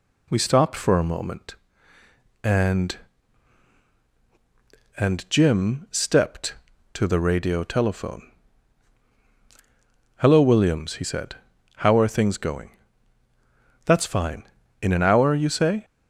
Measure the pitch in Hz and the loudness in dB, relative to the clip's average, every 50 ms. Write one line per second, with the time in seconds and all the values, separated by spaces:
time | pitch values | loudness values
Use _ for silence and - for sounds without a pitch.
0 | _ _ _ _ _ _ 123 113 - - - 127 151 - - - - - 95 87 | _ _ _ _ _ _ -4 -4 0 2 2 2 2 2 -4 -4 0 0 2 2
1 | 85 82 82 85 92 90 - - _ - - _ _ _ _ _ _ _ _ _ | 0 -2 -4 -6 -8 -10 -12 -12 _ -20 -20 _ _ _ _ _ _ _ _ _
2 | _ _ _ _ _ _ _ _ - 110 101 95 95 95 95 92 92 90 - - | _ _ _ _ _ _ _ _ -2 0 2 2 2 2 0 0 -2 -4 -6 -14
3 | - _ _ _ _ _ _ _ _ _ _ _ _ _ _ _ _ _ _ _ | -18 _ _ _ _ _ _ _ _ _ _ _ _ _ _ _ _ _ _ _
4 | _ _ _ _ _ _ _ _ _ _ _ _ _ _ _ _ _ _ _ - | _ _ _ _ _ _ _ _ _ _ _ _ _ _ _ _ _ _ _ -4
5 | 104 95 92 87 - _ - 143 160 156 117 95 95 104 123 143 170 _ - - | -2 -2 -2 -4 -6 _ 2 2 4 4 4 2 0 -2 -4 -6 -10 _ -8 -8
6 | - - - 143 - - - - - - - - _ _ _ _ _ _ _ - | -4 2 2 2 2 0 -8 -14 -14 -14 -14 -16 _ _ _ _ _ _ _ -4
7 | 110 87 92 87 85 87 90 90 85 90 87 85 85 - - 123 120 107 92 - | -2 0 0 0 0 0 -2 -2 -2 -2 -4 -4 -6 -4 -4 -2 -2 -2 -4 -6
8 | - - - - - _ _ _ _ _ _ _ _ _ _ _ _ _ _ _ | -12 -12 -14 -14 -20 _ _ _ _ _ _ _ _ _ _ _ _ _ _ _
9 | _ _ _ _ _ _ _ _ _ _ - - _ _ _ _ _ _ _ _ | _ _ _ _ _ _ _ _ _ _ -20 -20 _ _ _ _ _ _ _ _
10 | _ _ _ _ - 135 156 156 147 127 120 110 101 90 80 78 78 - - - | _ _ _ _ 2 4 6 6 6 4 4 4 4 2 0 -2 -6 -12 -12 -10
11 | 87 - - 80 - - - - _ _ _ _ _ _ _ - - 107 110 113 | -10 -8 -8 -10 -10 -12 -18 -20 _ _ _ _ _ _ _ 0 2 2 4 4
12 | 110 107 - - 107 101 92 - - 87 76 64 53 - _ _ _ _ _ _ | 2 2 0 0 0 0 -2 -4 -6 -8 -8 -8 -14 -20 _ _ _ _ _ _
13 | _ _ _ _ _ _ _ _ _ _ _ _ _ _ _ _ _ - 165 170 | _ _ _ _ _ _ _ _ _ _ _ _ _ _ _ _ _ 0 0 0
14 | - - - 101 85 80 78 - - _ _ _ _ _ _ _ - 95 92 87 | 0 -4 -4 -4 -2 -4 -6 -10 -16 _ _ _ _ _ _ _ -2 0 0 2
15 | 90 92 104 117 131 143 147 147 151 151 - - 160 160 202 220 - _ _ _ | 4 4 4 4 4 2 0 0 -2 -4 -2 -2 -2 -2 -2 -4 -8 _ _ _
16 | _ | _